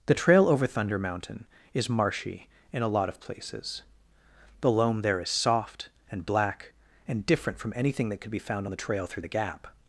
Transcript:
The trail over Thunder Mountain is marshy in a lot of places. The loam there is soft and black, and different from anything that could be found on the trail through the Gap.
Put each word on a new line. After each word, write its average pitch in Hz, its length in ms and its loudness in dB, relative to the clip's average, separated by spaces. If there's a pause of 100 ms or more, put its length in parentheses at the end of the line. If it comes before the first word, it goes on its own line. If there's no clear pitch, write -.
The 143 80 6
trail 190 340 8
over 135 160 4
Thunder 104 320 -2
Mountain 95 480 -6 (300)
is 117 120 -2
marshy 104 640 -2 (240)
in 127 80 -4
a 117 60 0
lot 104 200 2
of - 120 -10
places. - 640 -12 (800)
The 127 100 6
loam 110 300 4
there 101 180 2
is 87 80 -6
soft - 640 0 (200)
and 95 140 -6
black, 104 480 0 (340)
and 110 200 -4
different 127 320 0
from 107 180 -6
anything 127 320 0
that 101 140 -6
could 107 100 -10
be 104 60 -4
found 98 280 -4
on 98 60 -4
the 95 60 -6
trail 95 320 -4
through - 160 -10
the 85 80 -10
Gap. 101 400 -6 (200)